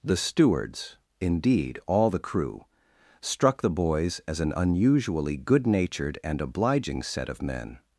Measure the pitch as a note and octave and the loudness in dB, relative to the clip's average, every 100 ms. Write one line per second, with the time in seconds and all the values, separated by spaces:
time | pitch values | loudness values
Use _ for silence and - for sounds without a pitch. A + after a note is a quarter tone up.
0 | - F2+ - - D3 C#2+ A1 - - - | 0 0 0 4 4 4 -4 -10 -16 -18
1 | _ _ F2+ E2+ B2+ A2+ C2 - - G2 | _ _ -2 0 2 2 0 -8 0 2
2 | A2+ F2+ - G2+ C2+ G#1 - _ _ _ | 2 0 -4 -4 -4 -8 -16 _ _ _
3 | _ _ - - C3+ C3 G#2+ E2+ E2 D#2 | _ _ -10 2 2 4 -2 2 2 2
4 | F2 - - D#2+ D#2 - F2+ F2 B2 C#3+ | 0 -4 -8 -2 -2 0 2 4 4 2
5 | A#2 D#2+ D2 C#2+ C2 C#3 A#2+ G2+ F2+ - | 0 -2 -2 -4 2 4 4 2 0 -2
6 | C#2+ D2+ D#2 D2 C#2+ F2 A#2 C#3 F2 C2+ | -6 -4 -4 -4 -4 -2 0 0 -2 -6
7 | - - C2 C2+ C#2 B1 A1+ A#1+ _ | -6 -8 -6 -6 -6 -6 -10 -16 _